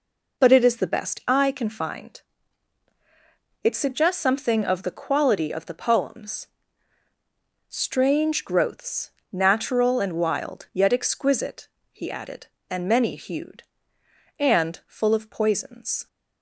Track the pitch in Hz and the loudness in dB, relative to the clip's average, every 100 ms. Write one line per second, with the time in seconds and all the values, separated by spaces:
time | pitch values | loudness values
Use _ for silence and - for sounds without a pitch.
0 | _ _ _ _ 254 254 240 226 180 - | _ _ _ _ 6 8 6 2 -2 -2
1 | - - - 269 277 277 220 - 160 - | -4 -8 0 2 2 -2 -6 -4 -8 -8
2 | - - _ _ _ _ _ _ _ _ | -16 -20 _ _ _ _ _ _ _ _
3 | _ _ _ _ _ _ - - 269 269 | _ _ _ _ _ _ -2 0 -4 0
4 | 320 359 262 269 - 220 - 185 185 - | 0 2 -2 0 0 0 0 -2 -4 -8
5 | - 277 294 190 156 - - - - 226 | -2 2 2 2 0 -4 -10 -8 0 0
6 | 147 - 208 - - _ _ _ _ _ | 0 -12 -14 -14 -16 _ _ _ _ _
7 | _ _ _ _ _ _ _ - - 254 | _ _ _ _ _ _ _ -8 -4 2
8 | 269 294 311 302 - 180 156 - - - | 2 2 2 -2 0 0 0 -4 -10 -10
9 | - _ _ 185 190 220 - 247 247 254 | -10 _ _ 0 0 0 0 2 2 2
10 | 196 165 165 143 - - - - 196 247 | -2 0 0 -2 -6 -10 -10 2 4 4
11 | - - 277 254 - - - _ _ _ | -2 -2 0 0 -2 -8 -20 _ _ _
12 | 170 127 - - - _ _ 185 180 185 | -8 -8 -10 -14 -16 _ _ -6 2 2
13 | 170 147 - 165 - - _ _ _ _ | 2 -4 -8 -8 -8 -16 _ _ _ _
14 | _ _ _ _ 285 190 160 170 _ - | _ _ _ _ 2 2 0 -6 _ -2
15 | 214 220 220 - 214 196 - - - - | 0 0 -4 -2 0 0 -6 -14 -10 -10
16 | - _ _ _ | -10 _ _ _